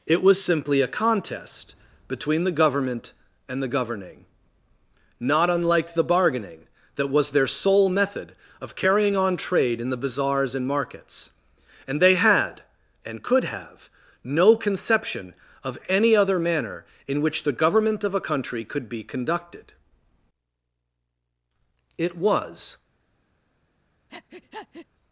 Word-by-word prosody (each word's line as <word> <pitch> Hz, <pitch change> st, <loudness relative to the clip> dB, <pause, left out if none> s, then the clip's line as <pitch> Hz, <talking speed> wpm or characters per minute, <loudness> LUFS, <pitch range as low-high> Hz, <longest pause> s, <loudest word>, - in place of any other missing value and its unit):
It 165 Hz, +3 st, +2 dB
was 195 Hz, 0 st, +6 dB
simply 145 Hz, -6 st, +2 dB
a 130 Hz, -, +1 dB
contest 220 Hz, -, -3 dB, 0.3 s
between 155 Hz, +3 st, -2 dB
the 185 Hz, -, 0 dB
Government 140 Hz, -6 st, 0 dB, 0.3 s
and 130 Hz, +1 st, -5 dB
the 135 Hz, -, -3 dB
governing, 120 Hz, -7 st, -6 dB, 0.9 s
not 155 Hz, +8 st, +2 dB
unlike 170 Hz, -1 st, +1 dB
the 165 Hz, -1 st, +2 dB
bargaining 130 Hz, -, 0 dB, 0.3 s
that 140 Hz, -1 st, -3 dB
was 145 Hz, 0 st, +2 dB
their 140 Hz, -1 st, +2 dB
sole 195 Hz, +8 st, +3 dB
method 200 Hz, +2 st, -2 dB, 0.2 s
of -, -, -12 dB
carrying 200 Hz, +2 st, +2 dB
on 190 Hz, -1 st, +1 dB
trade 120 Hz, -12 st, 0 dB
in 120 Hz, +2 st, -5 dB
the 130 Hz, -, -3 dB
bazaars 135 Hz, 0 st, -1 dB
and 130 Hz, -1 st, -3 dB
markets, 140 Hz, +1 st, -5 dB, 0.6 s
and 135 Hz, +3 st, -4 dB
they 185 Hz, 0 st, +7 dB
had 210 Hz, +5 st, +3 dB, 0.4 s
and -, -, -10 dB
could 260 Hz, +1 st, +2 dB
have 100 Hz, -7 st, -10 dB, 0.3 s
no 170 Hz, -, +5 dB
conception 210 Hz, -, 0 dB, 0.3 s
of -, -, -7 dB
any 220 Hz, +4 st, +4 dB
other 195 Hz, -3 st, +3 dB
manner 170 Hz, -2 st, -3 dB, 0.2 s
in 140 Hz, +1 st, -2 dB
which 155 Hz, 0 st, 0 dB
the 145 Hz, -, 0 dB
Government 215 Hz, -, +1 dB
of 200 Hz, -1 st, -2 dB
a 195 Hz, -, 0 dB
country 130 Hz, -6 st, -4 dB
could 125 Hz, -1 st, -7 dB
be 115 Hz, -1 st, -8 dB
conducted. 170 Hz, +9 st, -6 dB, 2.2 s
It 175 Hz, +1 st, -3 dB
was 200 Hz, +4 st, -2 dB
160 Hz, 125 wpm, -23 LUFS, 135-190 Hz, 2.2 s, they